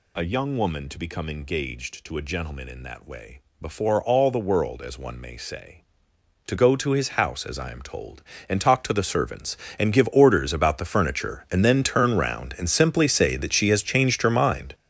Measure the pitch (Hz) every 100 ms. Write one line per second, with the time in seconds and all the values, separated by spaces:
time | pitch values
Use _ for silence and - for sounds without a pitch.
0 | _ - 87 127 139 131 98 76 67 -
1 | 82 - 78 76 69 82 65 62 62 -
2 | - 78 73 87 78 69 62 62 64 55
3 | - 62 55 - _ _ 80 - 107 107
4 | - 127 135 120 98 92 62 60 62 64
5 | 65 62 62 60 - - - - _ _
6 | _ _ _ _ - 98 123 135 143 139
7 | 131 - 82 62 - 65 64 60 65 -
8 | 55 55 - - - 98 139 123 - 104
9 | 92 80 64 - - - - - 107 117
10 | 117 135 139 90 69 80 80 - 85 107
11 | 78 65 - - - 90 113 135 131 -
12 | 123 104 62 58 62 - 87 - 160 -
13 | 147 - 78 64 - - 104 104 - 131
14 | 131 - 117 117 135 - 69 -